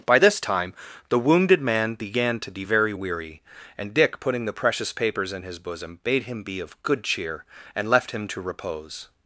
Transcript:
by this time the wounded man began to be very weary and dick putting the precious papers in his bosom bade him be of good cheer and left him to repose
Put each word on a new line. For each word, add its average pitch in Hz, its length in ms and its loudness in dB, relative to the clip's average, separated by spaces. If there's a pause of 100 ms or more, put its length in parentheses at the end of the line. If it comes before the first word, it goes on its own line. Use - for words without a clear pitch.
by 123 140 8
this 202 200 8
time 92 340 -2 (360)
the 120 100 4
wounded 170 420 6
man 113 340 0
began 117 460 -2
to - 100 -10
be 95 120 -10
very 107 320 2
weary 85 500 -6 (380)
and 104 160 -8
dick 151 260 2
putting 123 240 -2
the 104 80 -4
precious 113 400 0
papers 98 400 -2
in 92 80 -8
his 90 180 -12
bosom 85 440 -10
bade 123 220 0
him 113 180 -8
be 92 180 -8
of - 220 -12
good 131 200 0
cheer 82 420 -6 (300)
and 104 140 -2
left 127 220 2
him 107 160 -6
to - 160 -8
repose 82 680 -8 (160)